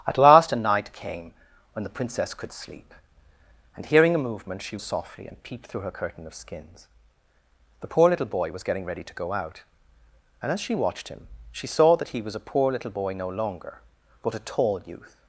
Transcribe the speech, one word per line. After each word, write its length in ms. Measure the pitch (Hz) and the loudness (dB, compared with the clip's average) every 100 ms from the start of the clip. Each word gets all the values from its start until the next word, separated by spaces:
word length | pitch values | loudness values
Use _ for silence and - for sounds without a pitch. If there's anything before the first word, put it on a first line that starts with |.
| - | -2
At 100 | - | 8
last 340 | 139 156 160 | 12 10 10
a 40 | |
night 380 | 120 107 104 104 | -2 2 0 0
came 380 | - 92 87 82 - - - _ | -12 -10 -10 -12 -20 -20 -20 _
when 100 | 110 | -10
the 140 | 98 - | -8 -6
princess 360 | 120 - 90 | -6 -4 -6
could 180 | - - | -6 -12
sleep, 400 | - - 80 - - _ _ - _ - - _ - | -12 -16 -16 -18 -20 _ _ -20 _ -20 -20 _ -14
and 100 | - | 4
hearing 280 | 151 165 | 6 6
a 100 | 170 | 2
movement 360 | 123 104 - 92 | -2 -8 -8 -10
she 160 | - 104 | -8 -10
softly 460 | - 92 - - 98 | -6 -6 -6 -16 -16
and 140 | - | -16
peeped 240 | - 123 - | -14 -14 -10
through 140 | 107 | -8
her 200 | 95 - | -8 -8
curtain 260 | 87 - 80 | -10 -8 -16
of 80 | |
skins. 540 | - - 82 78 87 - _ _ _ _ _ _ _ _ _ | -16 -14 -16 -16 -20 -20 _ _ _ _ _ _ _ _ _
The 80 | - | -4
poor 220 | - 170 | 4 4
little 160 | 175 | 4
boy 260 | 117 95 82 | -2 -2 -2
was 120 | 87 | -4
getting 220 | - 95 | -4 -4
ready 180 | 90 87 | -4 -8
to 100 | 85 | -10
go 200 | - 87 | -8 -4
out, 300 | 101 82 - - _ _ - - _ _ _ | -4 -6 -12 -20 _ _ -20 -20 _ _ _
and 100 | 123 | -6
as 100 | 190 | -6
she 140 | - | -4
watched 340 | 214 98 - - | -2 -2 -4 -14
him 180 | - - - - | -16 -16 -20 -16
she 140 | - 127 | -12 -8
saw 280 | - 156 | 4 6
that 140 | 170 - | 6 2
he 120 | 123 | -4
was 140 | 107 | -6
a 140 | 107 - | -8 -4
poor 240 | 139 135 | 0 2
little 180 | 127 113 | 0 -6
boy 220 | 101 98 | -4 -4
no 160 | 95 92 | -4 -6
longer, 520 | 95 110 90 - - - _ _ _ | -4 -4 -6 -14 -18 -20 _ _ _
but 140 | 117 | -6
a 40 | 107 | -6
tall 420 | - - 120 95 | -6 0 0 0
youth. 360 | 85 - - _ | -6 -16 -18 _